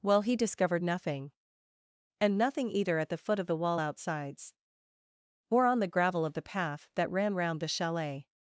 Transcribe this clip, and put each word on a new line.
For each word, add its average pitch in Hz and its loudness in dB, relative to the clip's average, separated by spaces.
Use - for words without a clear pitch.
Well, 202 4
he 233 2
discovered 180 0
nothing; 165 -2
and 208 4
nothing 240 0
either 185 2
at 156 -2
the 165 -2
foot 214 -2
of 226 -4
the 170 0
wall 170 0
outsides, 147 -6
or 247 4
on 247 4
the 190 0
gravel 180 2
of 156 -4
the 156 -4
path 160 -6
that 175 0
ran 196 0
round 170 -2
the 156 -4
chalet. 156 -4